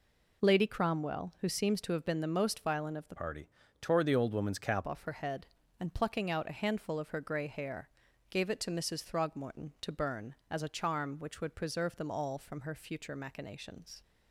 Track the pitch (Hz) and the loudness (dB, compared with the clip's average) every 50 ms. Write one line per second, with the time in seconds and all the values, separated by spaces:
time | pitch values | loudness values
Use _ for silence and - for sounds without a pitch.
0 | _ _ _ _ _ _ _ _ - 196 196 190 214 214 - - 185 165 165 156 | _ _ _ _ _ _ _ _ 6 8 8 8 6 4 4 2 2 2 4 2
1 | 151 147 143 151 - 180 - - - 185 - - 202 202 214 190 - - 175 160 | 0 -2 -2 -2 -4 -6 -4 -2 -2 0 2 2 4 4 4 2 2 0 0 0
2 | - - 165 160 156 160 160 180 208 220 - - - 160 156 151 151 151 156 151 | 2 0 0 0 0 0 2 2 2 2 0 0 0 0 0 0 0 -2 -4 -6
3 | 151 - - - 85 82 76 76 73 _ _ _ - _ _ _ - - 165 170 | -8 -10 -8 -6 -4 -4 -4 -6 -10 _ _ _ -20 _ _ _ 2 4 6 6
4 | 160 151 139 123 120 117 107 107 101 104 98 - - - 110 98 - - 147 - | 8 6 6 6 6 4 4 2 2 2 0 0 0 2 2 2 2 -2 -6 -6
5 | - 160 147 - - 143 139 135 - - _ _ _ _ _ _ 185 165 - - | -6 -8 -6 -4 -4 -4 -4 -6 -10 -16 _ _ _ _ _ _ -6 -4 2 2
6 | 226 220 - 226 196 180 165 156 - - 147 - - 208 220 208 - - 160 156 | 0 2 2 -2 0 2 0 0 0 -4 -4 -2 0 0 0 0 -2 -2 -2 -2
7 | 151 - - 156 143 - 156 151 147 147 - - 143 135 127 - - _ _ _ | -2 -4 -6 -8 -4 -2 -2 -2 -2 -2 -4 -6 -4 -4 -6 -8 -10 _ _ _
8 | _ _ _ _ _ _ - 185 185 185 - - - - 170 170 160 - 165 156 | _ _ _ _ _ _ 0 0 2 2 0 -2 -2 -2 -2 -2 -2 -2 -4 -6
9 | - - - 165 160 151 - 143 135 131 - - 143 156 - _ - - 151 - | -6 -2 0 0 0 0 -2 -8 -10 -8 -8 -10 -10 -10 -10 _ -8 -8 -2 -2
10 | 151 139 127 110 104 120 143 _ _ _ 165 156 156 151 - - - 170 160 151 | 0 0 0 -4 -6 -10 -14 _ _ _ -4 -2 -2 -4 -4 -2 0 0 2 2
11 | 143 139 139 151 151 151 - - 170 151 - - 170 156 - 170 170 175 - - | 0 -2 -4 -6 -8 -10 -6 -4 -6 -6 -2 -4 -4 -2 0 0 0 -2 -2 -4
12 | 160 151 101 131 147 139 135 139 - - 151 147 127 156 156 - - - 160 151 | -4 -2 0 0 0 -2 -4 -6 -8 -10 -10 -8 -6 -8 -8 -8 -8 -8 -8 -8
13 | - - 143 139 135 135 - - 143 110 98 - - - - - 165 - - - | -6 -8 -8 -8 -8 -8 -8 -10 -10 -10 -10 -12 -12 -12 -14 -14 -16 -16 -18 -18
14 | - _ _ _ _ _ | -18 _ _ _ _ _